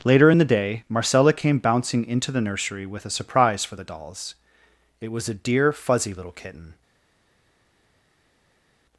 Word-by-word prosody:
Later 135 +5 +7
in 165 - +6
the 165 - +5
day 110 -2 -1
Marcella 130 +6 +3
came 150 -2 0
bouncing 120 0 -1
into 125 +4 -3
the 130 - -2
nursery 100 -2 -5
with 105 +2 -13
a 105 - -12
surprise 110 -1 +1
for 105 - -9
the 95 -1 -15
dolls. - - -13 0.6
It 110 - -11
was 115 +1 -7
a 115 - -5
dear 125 +9 +1
fuzzy 120 -8 -2
little 90 -1 -15
kitten. 85 -3 -18
115 Hz, 155 wpm, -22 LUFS, 100-130 Hz, 0.6 s, Later